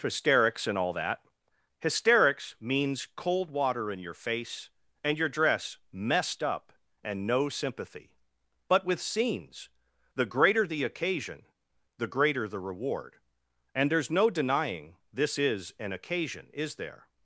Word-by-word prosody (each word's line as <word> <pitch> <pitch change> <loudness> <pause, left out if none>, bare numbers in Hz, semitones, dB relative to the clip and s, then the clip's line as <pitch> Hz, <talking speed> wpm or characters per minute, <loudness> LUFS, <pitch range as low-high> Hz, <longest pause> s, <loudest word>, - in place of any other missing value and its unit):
Hysterics - - +3
and 100 - 0
all 90 -1 0
that. - - -3 0.6
Hysterics - - +5
means 135 +2 -1
cold 180 -2 -1
water 125 -6 -1
in 95 - -8
your 90 -2 -10
face 115 +3 -5 0.3
and 150 +1 +1
your 160 0 +2
dress 155 +2 +1
messed 100 +5 0
up - - -3 0.3
and 100 -2 -5
no 130 +6 +2
sympathy. 130 - -7 0.5
But 190 +1 +4
with 180 -1 0
scenes, 230 +3 -3 0.5
the - - +2
greater 215 0 +5
the 155 -4 -3
occasion 185 +7 -3 0.5
the - - -3
greater 135 -4 +2
the 105 - -7
reward, 95 +7 -6 0.6
and 140 +2 +3
there's 165 -4 +2
no 200 +8 +4
denying 130 - -1 0.2
this 145 +2 0
is 100 -10 0
an 100 -3 -6
occasion, 155 - -4
is 150 +1 -5
there? - - -11
140 Hz, 140 wpm, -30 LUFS, 105-160 Hz, 0.6 s, Hysterics